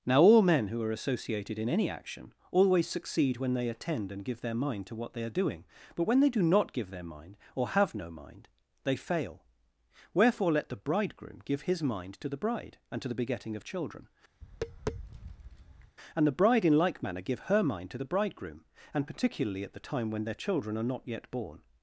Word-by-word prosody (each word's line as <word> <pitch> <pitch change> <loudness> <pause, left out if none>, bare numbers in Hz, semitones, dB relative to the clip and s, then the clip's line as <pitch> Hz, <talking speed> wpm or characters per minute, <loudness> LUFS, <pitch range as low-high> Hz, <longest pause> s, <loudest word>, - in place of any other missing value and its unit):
Now 130 +3 +6
all 220 +6 +11
men 160 - +4
who 115 +1 -3
are 110 0 -1
associated 110 -2 -3
in 110 +2 -1
any 205 +6 +2
action - - -10 0.2
always 185 -2 +5
succeed 155 -7 0
when 130 0 -1
they 120 -1 0
attend 115 - -4
and 100 0 -9
give 125 -1 -5
their 115 -1 -3
mind 115 -6 -2
to 115 - -9
what 115 +1 -7
they 115 -1 -5
are 115 +10 -3
doing, 190 - -1 0.3
but 170 - 0
when 250 +7 +5
they 285 - +7
do 235 -6 0
not 185 +5 +4
give 115 -7 -4
their 90 -2 -10
mind 85 +4 -13 0.2
or 125 -2 -1
have 200 0 +3
no 95 -7 -7
mind, 80 -4 -16 0.3
they - - +1
fail; - - -4 0.7
wherefore 205 -2 +5
let 150 -1 +1
the - - -6
bridegroom 175 - -3
give 140 0 -2
his 180 +1 -1
mind 100 -8 -3
to 145 - -7
the 140 - -5
bride 225 +5 -4
and - - -4
to - - -3
the 120 - -4
begetting 115 -3 -3
of 105 - -9
children, - - -7 2.1
and 155 -2 +4
the 140 - 0
bride 225 +4 +6
in 155 -3 +7
like 175 +2 +2
manner 90 0 -5
give 125 +5 -3
her 210 +3 +3
mind 90 - -2
to 125 - -9
the 135 - -4
bridegroom, 135 - -3 0.3
and 145 -2 -1
particularly 145 - -2
at - - -10
the - - -12
time 115 -2 -4
when 110 0 -3
their 110 - -4
children 110 - -2
are 115 +2 -1
not 125 -2 -4
yet 115 -3 -8
born. 125 -3 -7
125 Hz, 210 wpm, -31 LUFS, 110-175 Hz, 2.1 s, all